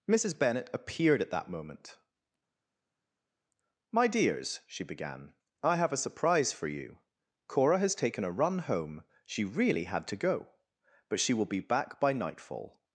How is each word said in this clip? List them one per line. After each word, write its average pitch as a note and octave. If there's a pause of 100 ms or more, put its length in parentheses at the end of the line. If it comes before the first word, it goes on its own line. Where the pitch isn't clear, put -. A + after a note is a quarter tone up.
Missus G#3+
Bennet B2+
appeared D#3
at -
that -
moment. D#2 (1900)
"My A#3
dears," G2
she -
began, D2 (280)
"I E3+
have E3+
a C#3
surprise D3+
for -
you. D2 (480)
Cora C#3+
has F#3+
taken A#2
a F2+
run E3+
home D#2+ (200)
she -
really A2
had F2+
to G#2
go, E3 (600)
but G2
she -
will A2
be F#2+
back -
by C#3
nightfall. D#2 (120)